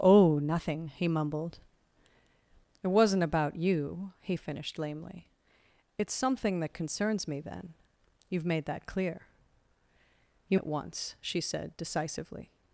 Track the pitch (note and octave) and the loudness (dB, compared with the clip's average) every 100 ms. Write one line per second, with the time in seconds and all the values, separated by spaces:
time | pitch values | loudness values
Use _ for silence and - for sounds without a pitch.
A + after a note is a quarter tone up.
0 | F#3 G#3 F3 D3 D3 E3 - D3+ D#3+ - | 10 10 10 6 2 0 -2 -6 -8 -2
1 | F3 D#3+ D3+ D3+ E3 - - _ _ _ | 0 2 0 -4 -8 -12 -20 _ _ _
2 | _ _ _ _ _ - _ _ F#3 G3 | _ _ _ _ _ -20 _ _ 2 6
3 | A3 F#3+ E3 D#3+ D3 E3+ F3+ E3+ C#3+ E3 | 6 4 2 2 0 0 0 2 -2 -6
4 | F#3+ - - F3 - C#3 - - D3+ D3+ | -12 -12 -6 -6 -4 -10 -10 -8 -8 -8
5 | F3 F3 - _ _ _ _ _ _ - | -12 -16 -20 _ _ _ _ _ _ -6
6 | G#3 - C4 C4 G#3+ F3+ D#3 - D#3+ - | -4 0 0 0 0 0 -4 -4 -6 -2
7 | G#3+ G#3+ - C#3+ D3 - F3 - _ _ | 0 0 -4 -8 -8 -12 -14 -18 _ _
8 | _ _ _ F3+ E3+ D#3+ D3 D#3+ - F#3+ | _ _ _ -4 0 -2 -2 -8 -6 -4
9 | F#3 E3 - _ _ _ _ _ _ _ | -4 -6 -16 _ _ _ _ _ _ _
10 | _ _ _ _ _ F#3+ - D3+ D#3+ - | _ _ _ _ _ 0 0 -6 -6 -10
11 | - - - F3 - D3+ - - E3 D#3+ | -12 -10 -6 -6 -4 -8 -8 -10 -6 -4
12 | D#3 - - - - _ _ | -4 -8 -12 -14 -16 _ _